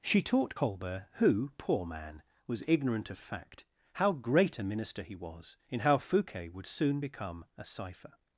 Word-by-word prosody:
She 205 - +5
taught 255 +7 +2
Colbert, 95 -6 -3
who, 130 +7 +4
poor 90 - 0
man! 80 -2 -10 0.2
was 120 -2 -4
ignorant 130 -9 +2
of - - -10
fact, - - -11 0.3
how 200 +2 +4
great 160 +6 +4
a 105 - -4
minister 105 +3 -4
he 100 - -12
was, 85 -2 -12
in 120 - -3
how 145 +1 +6
Fouquet 125 - 0
would 95 +3 -13
soon 145 -2 +1
become 100 - -7
a - - -11
cipher. 90 -1 -9
110 Hz, 170 wpm, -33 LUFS, 90-145 Hz, 0.3 s, how